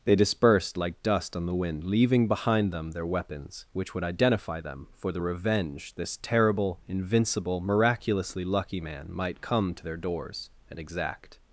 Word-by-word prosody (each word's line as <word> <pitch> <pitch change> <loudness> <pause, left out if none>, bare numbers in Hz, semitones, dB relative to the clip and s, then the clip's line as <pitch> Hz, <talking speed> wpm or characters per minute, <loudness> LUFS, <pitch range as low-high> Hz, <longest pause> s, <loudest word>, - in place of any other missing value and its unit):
They 100 - +6
dispersed 100 -1 +5
like 85 -1 -4
dust 100 -5 0
on 85 -1 -3
the 90 +1 -2
wind, 85 -4 -3
leaving 120 +5 +4
behind 105 -3 +2
them 80 -1 -7
their 85 0 -6
weapons 85 -5 -6
which 95 0 -5
would 90 - -4
identify 90 -1 +1
them 75 -4 -11
for - - -4
the 90 - -5
revenge 90 -3 -2
this - - -3
terrible, 105 -5 +2
invincible, 95 -1 +1
miraculously 100 -2 +1
lucky 95 0 -1
man 80 -2 -10
might 90 0 -5
come 100 -7 0
to - - -17
their 80 -1 -7
doors 85 -1 -6 0.2
and - - -13
exact. 80 -2 -7
90 Hz, 165 wpm, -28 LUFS, 85-105 Hz, 0.2 s, They